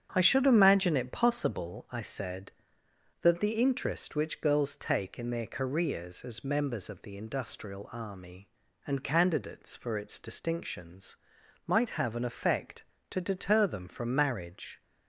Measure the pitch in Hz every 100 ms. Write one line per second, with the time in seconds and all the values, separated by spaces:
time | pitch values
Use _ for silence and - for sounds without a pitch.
0 | _ 185 180 262 262 226 196 196 185 147
1 | 120 - 240 - 143 95 85 101 - 120
2 | 107 - 95 92 98 _ _ _ _ _
3 | _ _ 170 170 208 220 262 247 110 85
4 | - 147 160 - 151 147 139 - - 127
5 | 98 - 120 120 110 - 131 151 170 87
6 | 87 - 127 113 135 143 143 117 - 98
7 | 107 98 110 135 117 - 101 98 104 117
8 | 110 95 90 92 98 _ _ _ - 139
9 | - 156 180 156 85 - - - 123 107
10 | 104 - - - - 165 143 - 85 92
11 | - - _ _ _ _ - 190 240 -
12 | 123 117 120 - 180 117 - - _ _
13 | _ 185 180 185 - 220 196 104 90 -
14 | 120 135 143 110 87 90 - - _ _